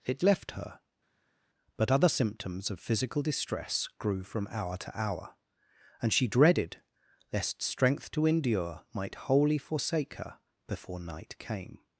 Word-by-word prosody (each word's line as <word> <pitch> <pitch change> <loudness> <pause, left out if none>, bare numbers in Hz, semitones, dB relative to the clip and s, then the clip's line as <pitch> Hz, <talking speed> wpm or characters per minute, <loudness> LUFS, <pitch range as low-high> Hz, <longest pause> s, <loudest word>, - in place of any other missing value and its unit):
It 130 +5 -3
left 195 -1 +4
her, - - -10 1.0
but 110 +2 +1
other 140 +7 +6
symptoms 105 - -1
of 95 - -7
physical 125 +7 0
distress 150 0 -1
grew 95 -3 -2
from 100 +2 -5
hour 90 -5 -4
to - - -10
hour, 105 -5 -4 0.7
and 115 - +2
she 125 - +5
dreaded 140 - +5 0.6
lest - - -1
strength 130 +2 +2
to 155 0 +1
endure 110 - +1
might 95 -3 -7
wholly 145 +3 +5
forsake 150 +1 -1
her - - -11 0.3
before 90 0 -7
night 85 -3 -10
came. - - -8
115 Hz, 140 wpm, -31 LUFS, 95-145 Hz, 1.0 s, other